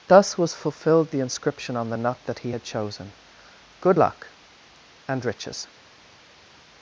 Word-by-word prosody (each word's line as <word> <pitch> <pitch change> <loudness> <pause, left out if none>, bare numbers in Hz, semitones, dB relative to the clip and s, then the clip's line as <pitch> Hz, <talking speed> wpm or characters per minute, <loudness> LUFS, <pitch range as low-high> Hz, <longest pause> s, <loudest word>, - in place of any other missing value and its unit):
Thus 195 +2 +9
was 170 -3 +1
fulfilled 160 +1 +2
the 140 - -2
inscription 130 0 -3
on 115 -1 -3
the 115 - -3
nut 120 +2 -3
that 120 - -6
he 125 - -6
had 120 -1 -6
chosen:" 105 -3 -7 0.7
Good - - +5
Luck - - +2 0.8
and 130 -2 -3
Riches." - - -6
125 Hz, 140 wpm, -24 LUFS, 115-155 Hz, 0.8 s, Thus